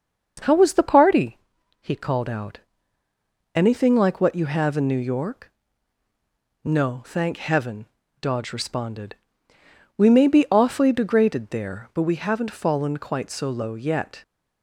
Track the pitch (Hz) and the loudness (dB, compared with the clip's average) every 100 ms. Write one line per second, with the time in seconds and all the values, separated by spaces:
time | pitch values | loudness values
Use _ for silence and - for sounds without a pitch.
0 | _ _ _ - - 320 381 - - 285 | _ _ _ -8 0 4 4 4 4 6
1 | 330 320 120 _ _ _ _ _ - 139 | 6 4 -2 _ _ _ _ _ -10 -8
2 | - 127 120 113 104 - _ _ _ _ | -4 -4 -4 -8 -10 -14 _ _ _ _
3 | _ _ _ _ _ 165 196 240 254 247 | _ _ _ _ _ 0 2 2 2 4
4 | 190 - 185 175 151 160 151 147 139 131 | 2 2 -2 0 -4 -2 -2 0 -2 -2
5 | 123 127 175 - - _ _ _ _ _ | -4 -6 -6 -10 -20 _ _ _ _ _
6 | _ _ _ _ _ _ 139 156 131 123 | _ _ _ _ _ _ -4 -2 -2 -6
7 | - 175 170 - - 160 123 107 110 _ | -10 -4 -4 -6 -2 -2 -2 -12 -16 _
8 | _ _ 143 123 117 120 - 127 117 110 | _ _ -4 -4 -6 -10 -8 -6 -6 -10
9 | 104 - _ _ _ _ _ _ _ - | -14 -16 _ _ _ _ _ _ _ 2
10 | 214 240 277 294 285 202 240 - 269 247 | 6 6 6 4 4 2 2 2 0 0
11 | 202 220 220 131 107 117 101 101 120 - | 0 2 2 -2 -8 -8 -8 -10 -8 -4
12 | 165 165 196 220 226 - 170 147 143 147 | -2 -2 -4 -4 -6 -4 -4 -2 -4 -6
13 | - 139 - - 139 120 113 113 135 156 | -6 -8 -8 -8 -6 -6 -8 -8 -4 -4
14 | - - _ _ _ _ | -6 -14 _ _ _ _